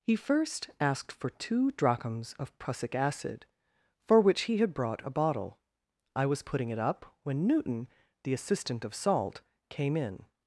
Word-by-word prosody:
He 225 Hz, -, +4 dB
first 290 Hz, +8 st, 0 dB
asked 140 Hz, -3 st, 0 dB
for 135 Hz, -, -5 dB
two 245 Hz, -, +1 dB
drachms 120 Hz, -, 0 dB
of 140 Hz, -, -9 dB
prussic 125 Hz, -2 st, -5 dB
acid, 140 Hz, +3 st, -2 dB, 0.6 s
for 225 Hz, 0 st, +10 dB
which 195 Hz, -3 st, +6 dB
he 225 Hz, -2 st, +1 dB
had 225 Hz, -6 st, +3 dB
brought 115 Hz, -5 st, -2 dB
a 135 Hz, -, -6 dB
bottle. 150 Hz, -9 st, 0 dB, 0.6 s
I 135 Hz, +1 st, +2 dB
was 140 Hz, 0 st, 0 dB
putting 130 Hz, -5 st, -3 dB
it 110 Hz, -, -4 dB
up 110 Hz, -, -3 dB
when 145 Hz, +5 st, -1 dB
Newton, 130 Hz, -, +1 dB, 0.4 s
the 135 Hz, -, 0 dB
assistant 125 Hz, -, -2 dB
of 105 Hz, -1 st, -7 dB
Salt, -, -, 0 dB, 0.3 s
came 145 Hz, +1 st, -1 dB
in. 125 Hz, -, -4 dB
140 Hz, 165 wpm, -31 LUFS, 120-200 Hz, 0.6 s, for